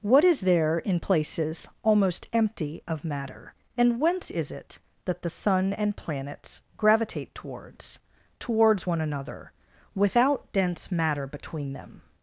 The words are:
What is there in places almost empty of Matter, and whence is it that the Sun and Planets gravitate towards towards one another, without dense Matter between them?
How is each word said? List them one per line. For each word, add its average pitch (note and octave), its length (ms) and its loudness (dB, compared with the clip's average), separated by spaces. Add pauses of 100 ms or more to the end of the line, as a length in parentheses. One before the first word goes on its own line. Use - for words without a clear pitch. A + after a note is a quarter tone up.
What B3 200 6
is F4 180 4
there E3+ 380 2
in F3+ 200 -2
places D#3+ 680 -2 (140)
almost G#3 500 2
empty F3+ 540 -2
of E3 180 -6
Matter, C#3 480 -8 (240)
and A#3+ 220 4
whence E4+ 320 0
is D#3+ 180 -4
it - 300 -12 (260)
that F3+ 160 -2
the E3+ 80 -4
Sun F#3+ 460 0
and - 260 -2
Planets - 640 -8 (160)
gravitate G#3+ 580 2
towards - 640 -12 (400)
towards A3 520 4
one E3 120 0
another, C#3 520 -6 (420)
without A#3+ 580 2
dense F#3 380 -2
Matter D3+ 380 0
between C#3+ 460 -8
them? - 280 -14 (200)